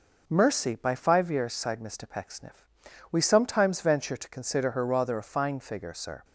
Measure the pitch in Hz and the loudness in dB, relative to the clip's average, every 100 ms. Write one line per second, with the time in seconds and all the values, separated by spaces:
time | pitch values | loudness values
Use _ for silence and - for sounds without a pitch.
0 | _ _ _ 160 254 - 131 113 131 127 | _ _ _ 4 4 2 -4 -2 -2 0
1 | - 175 175 143 117 - 120 113 110 - | 4 4 4 -2 -2 -4 -6 -6 -8 -12
2 | - 104 - - - - _ _ - - | -10 -12 -12 -16 -18 -20 _ _ -20 -20
3 | - 165 - 214 247 226 196 180 165 147 | -4 -2 4 4 4 2 2 2 2 2
4 | - 127 - - 120 143 127 123 123 127 | 0 -8 -10 -12 -4 -2 0 -2 0 0
5 | 127 110 - 143 143 139 - 104 85 82 | 0 -4 -4 -2 -2 -4 -8 -8 -8 -10
6 | - 71 _ | -12 -12 _